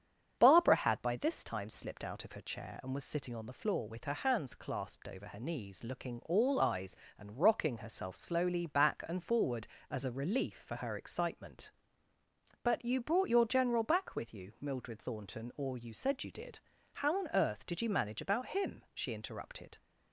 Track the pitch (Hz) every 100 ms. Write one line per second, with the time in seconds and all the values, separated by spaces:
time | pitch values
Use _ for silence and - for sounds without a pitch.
0 | _ _ _ _ 247 330 - - 117 110
1 | 123 123 311 - - 110 104 - 110 -
2 | 92 101 - 101 - - 104 104 131 135
3 | - 147 - 117 110 - 214 170 110 113
4 | - 143 269 233 139 - - 113 98 -
5 | - 95 101 104 135 156 98 95 117 127
6 | 127 120 - 180 254 277 131 95 95 -
7 | - - 104 117 175 208 147 117 110 -
8 | 92 - - 170 180 175 170 143 147 -
9 | - 180 - 233 160 120 - - - 135
10 | 135 123 151 240 131 - - 120 120 104
11 | - - 170 - 87 67 - _ _ _
12 | _ _ _ _ _ _ 240 247 233 254
13 | 247 349 370 233 233 262 254 233 226 349
14 | - - 117 101 95 - 147 131 120 110
15 | - 110 101 113 117 - 135 127 117 110
16 | 135 143 98 - - - _ _ _ -
17 | 285 370 359 190 135 104 - 170 233 170
18 | 107 107 - 220 233 392 392 - _ -
19 | - 107 - 107 - - - - _ _
20 | _